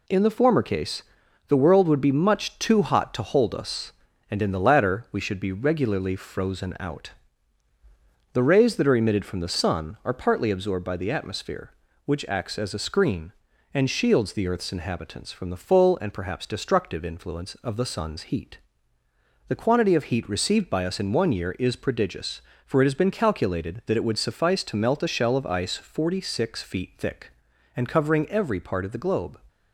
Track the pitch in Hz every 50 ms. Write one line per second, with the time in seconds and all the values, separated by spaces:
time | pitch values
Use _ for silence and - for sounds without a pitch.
0 | _ _ 190 190 202 220 208 - 240 240 220 131 - - 104 76 78 - - -
1 | - _ _ _ _ _ _ _ _ _ 143 135 135 165 190 196 190 160 151 135
2 | 127 143 131 143 175 208 208 - - - - - - - 226 208 165 - 139 101
3 | - - - - 101 - - 147 117 98 - - - - - - - - _ _
4 | _ _ _ _ _ _ 107 101 107 101 95 92 92 120 147 143 107 92 92 117
5 | 120 _ - 101 - - 107 92 104 98 95 98 123 147 165 156 135 110 101 95
6 | 95 95 95 95 - - - 98 95 95 95 - 95 92 - - 95 87 78 -
7 | - - - - _ _ _ _ _ _ _ _ _ _ _ _ _ - - _
8 | _ _ _ _ _ _ _ 127 123 139 180 208 240 240 - - 156 139 131 117
9 | 113 110 104 104 92 - - 92 85 85 - - - 214 131 82 78 78 107 -
10 | _ 113 127 - - 233 226 - 127 110 98 92 95 104 92 92 92 95 90 87
11 | 92 101 143 147 - - 98 - - - - - - - _ _ _ _ _ _
12 | _ - 143 143 - - 98 95 85 - - - 107 98 - 104 - - - 196
13 | 196 147 98 82 78 87 _ _ _ _ _ _ _ _ - 143 135 127 - -
14 | - 240 220 139 107 - - 107 95 90 90 87 - - 98 90 82 95 90 87
15 | - - - 57 - - - - 92 90 90 90 - - 190 185 185 185 180 -
16 | - 107 - - 95 92 87 - - _ 110 101 - - 117 120 - - - 82
17 | 82 82 82 82 - - 82 85 87 - - - - 120 104 110 123 - - 107
18 | 80 80 78 80 - - 147 113 - _ - - _ _ _ _ _ _ _ _
19 | _ _ _ _ _ _ _ _ _ - 123 - - 220 233 240 226 196 175 151
20 | - - - 117 - - 101 - - - 202 220 180 - 104 92 90 92 - -
21 | 101 98 107 156 196 175 117 87 85 90 - - 127 127 120 - - 139 120 117
22 | 107 87 - - - - - - - _ _ _ _ _ - 135 135 143 135 -
23 | 185 190 - - 233 220 196 - 127 98 87 85 80 85 90 117 _ - 110 113
24 | 92 113 110 - - - - - 165 170 190 185 - - - 104 107 120 143 147
25 | - 165 - - 120 117 127 135 131 - 90 90 90 - - - - - _ -
26 | 156 170 185 190 180 - - - 113 - - - - - - 95 90 - _ _
27 | - 92 - _ - - _ _ _ _ _ _ _ _ _ - 120 - - 165
28 | 147 147 160 151 151 - 196 214 208 139 101 90 - - 98 92 92 95 117 120
29 | 175 185 190 127 87 82 - - _ - _ _ _ _